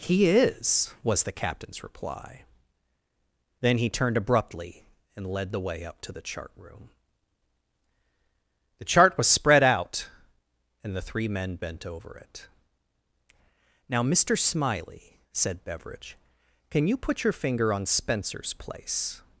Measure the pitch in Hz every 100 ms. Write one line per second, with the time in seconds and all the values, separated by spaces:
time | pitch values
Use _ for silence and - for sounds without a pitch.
0 | - 185 185 208 262 - - - - -
1 | 117 98 - - 92 78 - - - -
2 | - - - 131 - _ _ _ _ _
3 | _ _ _ _ _ _ 120 120 117 -
4 | 127 113 101 123 - 85 87 - _ _
5 | _ - 95 98 95 101 92 82 85 -
6 | - 80 - - - - 90 - - _
7 | _ _ _ _ _ _ _ _ _ _
8 | _ _ _ _ _ _ _ _ - 175
9 | 185 - 123 - 147 147 131 104 90 -
10 | - - - _ _ _ _ _ 107 92
11 | - 110 113 98 92 90 85 82 92 82
12 | - - - - - _ _ _ _ _
13 | _ _ _ _ _ _ _ _ _ 123
14 | 123 175 - 226 - 160 135 95 - -
15 | - _ _ - - 87 - 82 - -
16 | - - _ _ _ _ _ 151 160 262
17 | - - 226 - 139 120 110 101 95 -
18 | - 110 - - - - - - - -
19 | - - _ _